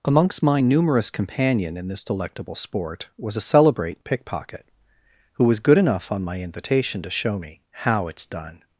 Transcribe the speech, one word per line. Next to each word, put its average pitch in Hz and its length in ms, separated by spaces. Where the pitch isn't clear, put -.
Amongst 156 380
my 143 220
numerous 135 480
companion 104 640
in 90 120
this 95 180
delectable 92 500
sport - 600
was 107 180
a 113 60
celebrate 139 600
pickpocket; - 640
who 123 120
was 117 140
good 147 200
enough 135 340
on 101 100
my 90 200
invitation 92 600
to 85 80
show 101 300
me 78 220
"how 104 380
it's - 160
done." 82 400